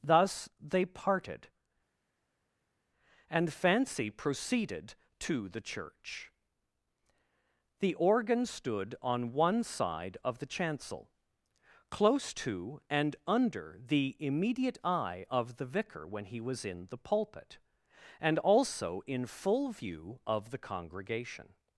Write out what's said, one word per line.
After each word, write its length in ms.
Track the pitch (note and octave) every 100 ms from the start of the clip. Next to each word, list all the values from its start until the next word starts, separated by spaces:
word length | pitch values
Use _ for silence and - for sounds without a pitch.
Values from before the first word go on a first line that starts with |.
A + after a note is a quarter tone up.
Thus 460 | C#3+ E3 G3 - - _
they 260 | D3 F#3
parted, 600 | F3+ - - F#3+ - C#2 - _ _ _ _ _ _ _ _ _ _ _ _ _ _ _ _ _ _
and 240 | E3 E3+
Fancy 580 | - F3+ G#3+ C4 - G#2+
proceeded 840 | - D3 C3+ - B3 G3+ F2 F#2+ - _ _
to 280 | - C#3 F#2+
the 120 | A2
church. 720 | - - D#2 _ - - - _ _ _ _ _ _ _ _ _ _ _ _ _ _ _
The 140 | G3
organ 520 | - F3 A3+ A3+ A#3+
stood 500 | B3 - C3 G#2 G2 -
on 320 | B2+ A#2+ A#2+
one 300 | C3 E3+ A3+
side 540 | A3+ - F#2 D#2+ F#2 F#2
of 160 | B2+ A#2+
the 80 | C#3
chancel, 640 | - E3+ D3 - D2+ - _ _ _ _ _ _ - _
close 420 | - G#3 C4+ -
to 460 | - C3+ F#2 F#2+ D3 _
and 260 | D3 D3+ C#3 -
under 540 | A3+ B3 G#2+ D#2 F#2
the 320 | A#2+ D3 C3+ -
immediate 600 | D3 D3 G#3 B3+ B3+ -
eye 420 | E3+ F3 G2+ F2+ F#2+
of 260 | B2+ A#2+ A#2+
the 80 |
vicar 420 | B2+ E3+ G#3+ D#2 D#2+
when 180 | G#2
he 160 | G2 A#2
was 240 | A#2 B2+
in 220 | G#2 F2 F2+
the 120 | -
pulpit, 600 | - G#3+ G#3+ - - - _ _ _ - - -
and 160 | D#3+ D#3
also 600 | F3+ A3 C4+ - E2+ F#2 -
in 180 | B2+
full 460 | A#2+ - F#3+ A#3+ C#4
view 500 | G#3+ A2 D#2+ E2 B2 -
of 240 | G#2+ G#2+
the 80 | C3
congregation. 960 | - F#2+ E2+ F2+ G2 A2+ A#2+ - - _ _